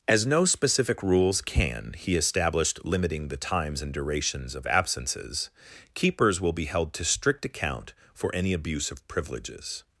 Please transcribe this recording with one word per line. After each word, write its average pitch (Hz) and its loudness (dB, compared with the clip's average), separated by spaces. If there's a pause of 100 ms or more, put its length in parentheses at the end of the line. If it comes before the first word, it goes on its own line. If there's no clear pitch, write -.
As 110 4
no 156 4
specific 131 2
rules 92 4
can 58 0
he 87 0
established 82 2
limiting 80 0
the 71 -6
times 76 -2
and 71 -6
durations 71 -4
of 67 -10
absences, - -2 (420)
keepers 107 2
will 85 2
be 82 -2
held 80 -2
to 85 -6
strict - 0
account - -4 (200)
for - -2
any 92 0
abuse 78 -2
of - -12
privileges. - -6 (160)